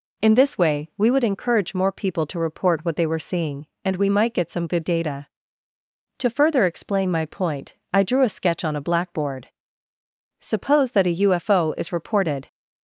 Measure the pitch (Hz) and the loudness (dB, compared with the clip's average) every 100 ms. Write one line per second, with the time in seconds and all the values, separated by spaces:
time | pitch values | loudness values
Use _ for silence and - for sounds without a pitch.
0 | _ _ 220 220 277 - 165 147 156 - | _ _ 4 4 4 2 0 0 -6 0
1 | 220 262 226 196 - 233 185 185 190 - | 2 2 0 -2 0 0 0 -2 -2 -2
2 | 190 170 156 175 165 - 185 160 165 156 | -4 -2 -4 -4 -6 -2 0 0 -2 -2
3 | 160 160 - 180 156 139 147 _ 190 180 | -2 -2 -4 -4 -4 -6 -12 _ -6 0
4 | 196 202 233 - 165 175 170 170 160 165 | 0 2 0 0 -2 -2 -2 -2 0 -2
5 | 160 139 143 _ _ _ _ _ _ _ | -2 -6 -12 _ _ _ _ _ _ _
6 | _ _ 240 - 311 262 185 - - 196 | _ _ -4 2 2 4 0 -2 -4 -2
7 | 190 170 160 - 180 147 - _ _ 190 | 0 -2 -4 -4 -4 -4 -8 _ _ -2
8 | 190 254 247 - 175 170 160 147 156 170 | 0 2 0 0 -2 -2 -4 -4 0 -2
9 | 180 - 147 131 - _ _ _ _ _ | -2 -4 -4 -6 -12 _ _ _ _ _
10 | _ _ _ _ - 208 - 294 262 208 | _ _ _ _ -4 -4 2 2 4 2
11 | 180 170 196 175 - 190 160 - 170 175 | 0 2 2 2 2 2 2 -2 -4 -6
12 | - 208 175 139 - _ _ _ | -2 -2 0 -4 -8 _ _ _